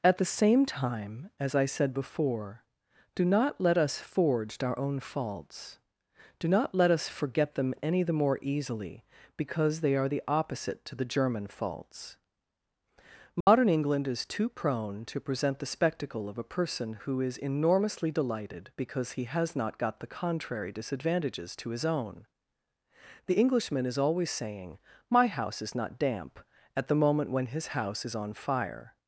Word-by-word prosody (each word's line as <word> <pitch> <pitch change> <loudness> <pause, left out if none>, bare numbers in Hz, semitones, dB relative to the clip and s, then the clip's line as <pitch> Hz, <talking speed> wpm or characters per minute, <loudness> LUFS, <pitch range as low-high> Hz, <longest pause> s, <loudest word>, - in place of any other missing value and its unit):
At 180 +1 +8
the 190 - +2
same 225 +8 +6
time, 120 - -5
as 140 -1 -2
I 140 -1 +5
said 135 0 0
before, 125 -6 -3 0.5
do 180 - +1
not 205 +8 +3
let 175 -1 +5
us 150 -4 +3
forge 125 - 0
our 125 -1 -1
own 140 0 -1
faults. 125 -6 -7 0.6
Do - - -2
not 200 +8 +3
let 180 -1 +6
us 165 -2 +3
forget 150 +1 -1
them 130 -1 0
any 170 +4 +2
the 170 -2 +1
more 145 -3 +2
easily 125 - -4 0.3
because 155 +1 0
they 140 -3 +3
are 135 0 +2
the 145 0 -2
opposite 155 +2 -2
to - - -10
the 130 - -2
German 120 -4 0
faults. 100 -1 -8 1.2
Modern 210 +6 +7
England 145 -4 +2
is 125 -4 -2
too 215 +3 -1
prone 115 - -3
to 140 - -5
present 135 -1 -1
the 140 - -5
spectacle 145 -8 -1
of 105 +2 -8
a - - -4
person 125 -11 -3
who 130 +4 -3
is 125 -1 -2
enormously 165 +5 +2
delighted 110 - -4
because 130 -1 -4
he 125 - -4
has 165 +6 -2
not 110 -1 -2
got 110 -3 -2
the - - -10
contrary 160 -10 -4
disadvantages 140 - -3
to 115 - -7
his 120 +6 -4
own. 125 - -2 1.0
The 180 - +3
Englishman 220 - +3
is 125 +2 -2
always 160 +4 +2
saying 100 -4 -6 0.3
"My 245 0 +8
house 110 - -4
is 110 -1 -6
not - - -4
damp" - - -2 0.4
at - - -1
the 150 - +3
moment 150 -2 +4
when 130 0 0
his 155 +6 -5
house 105 +1 -3
is 120 -1 -6
on 105 -1 -5
fire. - - -4
140 Hz, 165 wpm, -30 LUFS, 120-165 Hz, 1.2 s, At